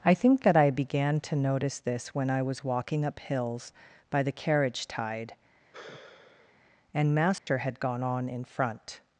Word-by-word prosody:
I 175 Hz, +1 st, +7 dB
think 255 Hz, +5 st, +5 dB
that 195 Hz, -8 st, +6 dB
I 145 Hz, -2 st, +8 dB
began 145 Hz, +2 st, 0 dB
to 160 Hz, -, -5 dB
notice 135 Hz, -1 st, 0 dB
this 120 Hz, +2 st, -5 dB
when 135 Hz, -2 st, 0 dB
I 130 Hz, 0 st, +1 dB
was 130 Hz, +1 st, -4 dB
walking 130 Hz, +4 st, -2 dB
up 145 Hz, -, -5 dB
hills 120 Hz, -2 st, -5 dB, 0.4 s
by 140 Hz, -1 st, +2 dB
the 140 Hz, -, -1 dB
carriage 140 Hz, -3 st, 0 dB
tide, 110 Hz, 0 st, -6 dB, 1.6 s
and 150 Hz, 0 st, +2 dB
master 155 Hz, -4 st, +1 dB
had 130 Hz, -1 st, -5 dB
gone 125 Hz, -1 st, -2 dB
on 125 Hz, 0 st, -2 dB
in 125 Hz, 0 st, -7 dB
front. 125 Hz, -4 st, -5 dB
135 Hz, 165 wpm, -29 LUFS, 125-150 Hz, 1.6 s, I